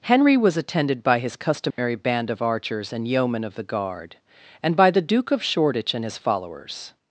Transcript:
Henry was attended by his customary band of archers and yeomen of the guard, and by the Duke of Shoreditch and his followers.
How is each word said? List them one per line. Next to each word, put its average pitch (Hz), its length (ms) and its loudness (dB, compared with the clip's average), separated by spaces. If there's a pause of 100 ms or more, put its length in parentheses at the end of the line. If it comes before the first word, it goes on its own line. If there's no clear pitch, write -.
Henry 277 300 6
was 208 220 4
attended 143 460 -2
by 123 160 4
his 120 160 -4
customary 123 600 -2
band 117 360 -2
of 110 100 -6
archers 113 500 -4
and 117 160 -6
yeomen 123 360 0
of 104 120 -10
the 113 80 -8
guard, 92 520 -6 (480)
and 165 120 2
by 185 140 8
the 185 120 2
Duke 220 280 0
of 277 140 0
Shoreditch 139 500 0
and 117 100 -6
his 110 140 -8
followers. 90 760 -6 (160)